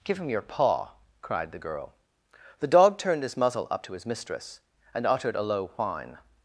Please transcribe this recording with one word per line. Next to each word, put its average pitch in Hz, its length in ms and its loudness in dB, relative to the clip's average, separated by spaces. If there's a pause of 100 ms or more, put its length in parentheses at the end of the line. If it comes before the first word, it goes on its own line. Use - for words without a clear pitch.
Give 190 140 -2
him 175 120 -6
your 110 120 0
paw," - 480 0 (320)
cried 82 300 -6
the 90 80 -14
girl. 78 360 -10 (680)
The 151 60 -4
dog 190 320 8
turned 160 240 -2
his 123 140 -6
muzzle 123 340 2
up - 140 -4
to 95 100 -14
his 90 120 -12
mistress, - 560 -8 (320)
and 120 120 -4
uttered 120 320 0
a 101 60 -2
low 101 340 -2
whine. 76 420 -6 (260)